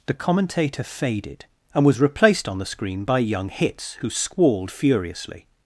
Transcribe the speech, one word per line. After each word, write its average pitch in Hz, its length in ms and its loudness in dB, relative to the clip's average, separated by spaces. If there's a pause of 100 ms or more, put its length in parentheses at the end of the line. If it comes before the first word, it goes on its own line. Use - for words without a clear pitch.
The - 60 -2
commentator 175 680 0
faded, - 600 -6 (280)
and 143 120 4
was 131 160 6
replaced 165 480 2
on 95 100 -6
the 95 60 -4
screen 98 380 -6
by 127 160 0
young 104 300 -2
Hitz, - 520 -6
who 113 80 -4
squalled 107 640 0
furiously. 90 760 -2 (200)